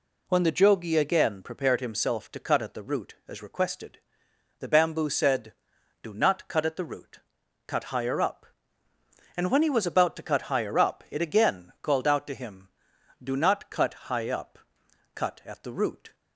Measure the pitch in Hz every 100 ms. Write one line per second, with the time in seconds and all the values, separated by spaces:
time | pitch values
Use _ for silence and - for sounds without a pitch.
0 | _ _ _ 180 170 135 202 190 170 160
1 | 147 170 123 98 95 113 139 123 123 107
2 | 139 113 - 127 - 143 107 110 104 139
3 | - - - 110 101 - 185 - - -
4 | _ _ _ _ _ _ 120 151 160 160
5 | 151 - 143 131 110 _ _ _ _ _
6 | 110 101 156 185 - 160 156 160 160 95
7 | - - _ _ _ _ - 135 - 127
8 | 120 151 175 - - _ _ _ _ _
9 | _ _ _ - 180 262 311 262 180 180
10 | 180 - - 143 - 131 107 143 117 -
11 | - 147 165 202 214 95 139 _ - 135
12 | 147 147 147 127 120 95 95 _ _ _
13 | _ _ 127 135 165 208 - - 135 -
14 | - 120 117 110 - - _ _ _ _
15 | _ - 110 - 98 104 127 131 202 -
16 | - _ _